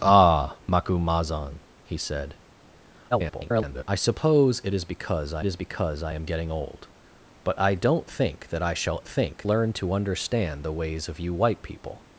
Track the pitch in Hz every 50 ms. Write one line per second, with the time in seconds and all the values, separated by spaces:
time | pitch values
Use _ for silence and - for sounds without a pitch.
0 | 95 98 101 101 92 85 80 73 69 71 - - - - 90 87 - - 92 87
1 | 85 82 82 82 82 76 80 78 73 71 71 76 - - - - - - 82 78
2 | - - 76 71 69 73 - - - - - - - - - - - - - -
3 | - - 123 - 90 76 - - - 85 120 113 110 71 71 69 - - 101 -
4 | - 120 110 - - 156 156 147 139 131 117 - - 98 98 95 85 - 92 -
5 | - - 98 80 73 73 78 78 80 98 90 - 90 - - - 98 80 76 73
6 | 82 78 76 78 80 80 85 80 82 80 80 78 73 - - - - - - -
7 | - - - - - - - - - 92 - - 95 98 101 90 - 123 160 165
8 | - - - - 135 92 73 - - - - 80 87 85 85 - - - 82 76
9 | - - - 139 117 76 - - - 101 104 113 113 113 107 - 101 87 95 101
10 | 101 98 92 - - - - 113 104 80 73 73 73 78 78 82 82 80 80 80
11 | - - 80 - 82 87 87 85 117 117 104 - - - - - - - - -
12 | - - -